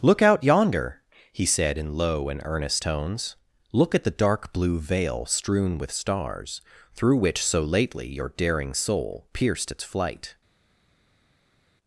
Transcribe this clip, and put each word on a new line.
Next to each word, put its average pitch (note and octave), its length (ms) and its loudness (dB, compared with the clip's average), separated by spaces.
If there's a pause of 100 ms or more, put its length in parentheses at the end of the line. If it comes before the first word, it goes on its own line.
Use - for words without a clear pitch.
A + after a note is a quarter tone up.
"Look G3 200 6
out G#3 200 6
yonder." C3+ 600 2 (280)
he - 140 -2
said D2+ 320 2
in D2+ 180 -6
low D#2 320 0
and C#2 160 -6
earnest D2+ 400 -2
tones; D#2+ 540 -4 (360)
"look D3 240 2
at - 80 0
the F#2+ 80 0
dark - 420 0
blue F2 240 2
veil D2+ 480 -2
strewn F#2+ 540 0
with C#2+ 120 -6
stars, C#2 720 -6 (320)
through B2+ 240 4
which F#2 260 2
so D#2+ 200 2
lately D#2 440 0
your C2+ 300 -6
daring D#2 380 0
soul C#2 580 -4
pierced - 380 -2
its - 120 -12
flight! - 520 -6 (1500)